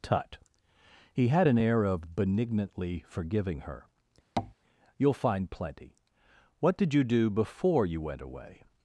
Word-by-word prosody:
"Tut." - - -2 0.7
He 125 -2 +3
had 170 +8 +5
an 120 -6 +6
air 115 -1 +4
of 85 -4 -3
benignantly 100 -3 -2
forgiving 95 -3 -4
her. - - -13 1.1
"You'll 140 +1 +4
find 95 -9 -1
plenty. - - -11 0.6
What 180 +5 +4
did 195 -7 +1
you 145 -1 +5
do 115 -2 +3
before 110 - +1
you 80 -2 -5
went 75 -5 -8
away?" 65 0 -15
105 Hz, 135 wpm, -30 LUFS, 90-125 Hz, 1.1 s, an